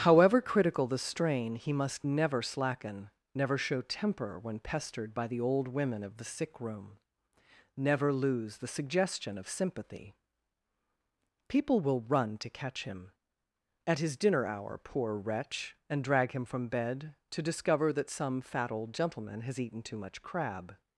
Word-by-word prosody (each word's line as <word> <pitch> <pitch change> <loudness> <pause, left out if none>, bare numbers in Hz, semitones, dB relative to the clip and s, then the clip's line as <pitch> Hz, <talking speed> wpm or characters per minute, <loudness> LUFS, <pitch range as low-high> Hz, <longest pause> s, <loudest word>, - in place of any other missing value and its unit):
However 185 +10 +11
critical 170 - +4
the 130 +1 0
strain, 125 -6 0
he 150 +5 -3
must 140 0 -1
never 145 -3 +3
slacken, 110 -5 -3 0.3
never 140 +1 +2
show 135 -2 0
temper 155 - -2
when 110 +1 -7
pestered 115 -5 -5
by 115 +1 -2
the 120 0 -3
old 130 +2 +2
women 125 -6 -1
of 100 +2 -11
the 115 - -12
sick 155 +5 -6
room, 105 -3 -9 0.8
never 145 +1 +3
lose 125 -6 0
the 125 - -7
suggestion 155 - 0
of 95 - -10
sympathy. 105 - -5 1.3
People 275 -4 +4
will 140 -5 +2
run 115 -3 +1
to 120 - -7
catch 130 +2 -6
him 95 -1 -11 0.7
"at 165 -2 +3
his 160 -3 0
dinner 205 +6 +4
hour," 105 -2 -6
poor 110 -2 -2
wretch, 110 +2 -4
and 145 -1 0
drag 130 -2 +4
him 130 -3 -4
from 125 0 -4
bed 130 +6 -3 0.2
to 170 - -3
discover 155 -1 +3
that 145 -1 -2
some 135 -3 -2
fat 125 -2 -3
old 110 +1 -5
gentleman 110 -10 -3
has 130 +2 -6
eaten 115 -2 -5
too 110 - -8
much 95 -2 -10
crab. 95 +1 -5
130 Hz, 160 wpm, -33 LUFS, 110-150 Hz, 1.3 s, However